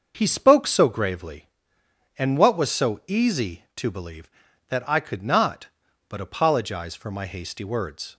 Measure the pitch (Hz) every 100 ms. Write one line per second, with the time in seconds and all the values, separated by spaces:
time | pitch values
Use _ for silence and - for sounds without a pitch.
0 | _ - 214 - 262 285 - - 147 110
1 | 98 90 82 73 _ _ _ _ _ _
2 | _ - 135 139 220 180 143 - 127 101
3 | - 208 240 160 101 82 _ - 120 95
4 | 85 80 - _ _ _ _ 127 127 151
5 | - 92 104 185 170 - - _ _ _
6 | _ 101 95 - 160 139 104 95 85 -
7 | 110 98 95 90 85 - 101 117 85 71
8 | -